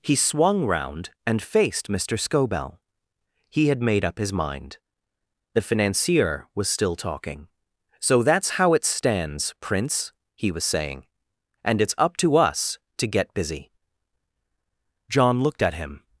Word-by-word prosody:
He 145 - +1
swung 170 +7 +3
round 75 +5 -4 0.2
and 110 -2 +1
faced 215 - +1
Mister 100 +3 -2
Scobell. 135 +2 -1 0.7
He 155 0 +2
had 140 -4 +1
made 105 -4 +1
up 85 +1 -2
his 100 -3 -3
mind. 70 -7 -6 0.8
The - - +2
financier 110 - +1
was - - -1
still 85 - +1
talking. 75 -2 -9 0.5
"So 125 -2 +4
that's 160 +8 +3
how 180 -3 +5
it - - +3
stands, 80 - 0
Prince," - - -2 0.2
he - - -2
was - - -3
saying, 70 -4 -2 0.6
"and 115 -2 +1
it's 105 - +1
up 175 +2 +1
to 170 -5 +3
us 165 +1 +3 0.2
to - - 0
get - - -1
busy." - - -6 1.4
John 125 -1 +3
looked 150 0 -1
at 80 - +2
him. 75 -4 -11
115 Hz, 145 wpm, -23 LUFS, -, 1.4 s, how